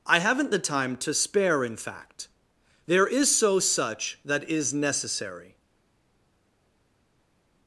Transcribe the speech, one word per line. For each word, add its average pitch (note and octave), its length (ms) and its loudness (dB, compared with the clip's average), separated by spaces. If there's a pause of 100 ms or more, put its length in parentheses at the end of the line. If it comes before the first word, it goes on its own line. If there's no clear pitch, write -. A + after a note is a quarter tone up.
I E3+ 140 4
haven't B3+ 320 0
the G3 80 2
time C3+ 380 -2
to D3+ 160 -4
spare, E3+ 500 2
in A2+ 140 -6
fact." - 500 -14 (600)
"There F#3 200 4
is C4+ 280 2
so G#3 240 4
such - 640 -2
that C#3+ 240 -2
is D#3 240 0
necessary." A2 840 -4 (2000)